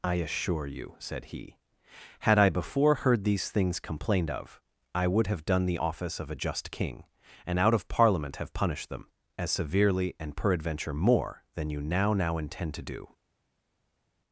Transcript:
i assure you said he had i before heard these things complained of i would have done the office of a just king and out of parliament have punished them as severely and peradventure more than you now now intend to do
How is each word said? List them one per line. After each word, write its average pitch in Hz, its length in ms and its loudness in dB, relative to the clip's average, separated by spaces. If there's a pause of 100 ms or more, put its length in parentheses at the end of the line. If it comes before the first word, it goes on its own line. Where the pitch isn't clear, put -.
i 90 120 0
assure 80 500 -2
you 67 320 -8
said - 280 -8
he 57 320 -12 (640)
had 107 180 6
i 101 100 8
before 139 560 2
heard 120 180 4
these 101 280 0
things 92 280 2
complained 87 520 0
of - 280 -10 (360)
i 90 120 2
would 98 200 2
have 90 180 -4
done 92 220 2
the 87 100 0
office 82 460 -4
of 73 100 -8
a 76 60 -4
just - 360 -6
king 65 340 -6 (420)
and 90 120 0
out 104 140 4
of 110 160 -2
parliament 85 480 2
have - 160 -8
punished 82 360 -2
them 60 200 -10 (300)
as 85 120 -4
severely 92 680 0
and 76 180 -8
peradventure 80 580 -2
more 82 480 2 (120)
than 76 160 -4
you 73 100 -4
now 92 320 0
now 85 240 0
intend 78 380 -6
to 73 80 -10
do 55 260 -10 (1200)